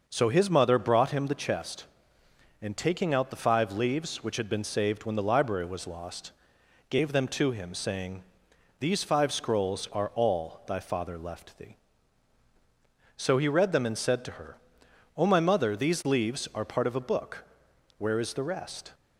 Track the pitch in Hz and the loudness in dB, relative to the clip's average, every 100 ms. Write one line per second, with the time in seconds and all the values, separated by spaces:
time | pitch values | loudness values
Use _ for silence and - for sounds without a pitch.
0 | _ - 117 147 202 160 120 123 107 117 | _ 0 4 4 4 4 6 4 6 4
1 | 135 143 139 143 - 90 - - - _ | 4 0 -2 -4 -2 -4 -6 -14 -16 _
2 | _ _ _ _ _ _ 104 101 156 175 | _ _ _ _ _ _ -8 -2 -2 0
3 | 180 135 131 113 123 113 107 98 123 143 | 2 2 0 -2 2 4 2 0 0 0
4 | 165 - 110 - 104 107 104 117 104 107 | -4 -8 -6 -6 -2 -4 -2 0 0 0
5 | 113 107 101 127 139 98 87 92 95 85 | -2 -2 2 2 2 -2 -4 -8 -10 -10
6 | 87 - - _ _ _ _ _ _ 135 | -10 -12 -16 _ _ _ _ _ _ 0
7 | 151 143 131 - 143 113 87 90 - 95 | 2 0 0 0 0 0 -8 -6 -4 -4
8 | 92 95 - _ _ _ _ _ 147 196 | -6 -10 -16 _ _ _ _ _ -2 -2
9 | - 151 143 - - 107 95 98 - 104 | 2 2 2 0 0 2 2 -4 -6 -4
10 | 104 - 117 87 80 - - 95 - 90 | -2 0 2 0 -4 -14 -6 -6 -4 -4
11 | 87 85 85 82 - - - - _ _ | -4 -8 -10 -12 -16 -20 -20 -20 _ _
12 | _ _ _ _ _ _ _ _ _ _ | _ _ _ _ _ _ _ _ _ _
13 | _ - - 135 147 151 196 160 120 110 | _ -4 2 4 4 2 4 2 0 -2
14 | - 123 113 - 76 - _ _ _ _ | 0 0 -2 -12 -16 -18 _ _ _ _
15 | _ - 180 180 165 196 113 104 143 170 | _ 0 4 4 4 2 2 0 0 0
16 | 139 135 110 135 - 120 107 - 123 127 | 2 2 2 -2 -8 -6 -4 0 0 -2
17 | 127 208 - - - _ _ _ _ _ | -2 -2 -2 -16 -18 _ _ _ _ _
18 | 107 110 113 - 139 185 - - - _ | -2 -2 -2 -4 -6 -6 -10 -14 -16 _
19 | _ | _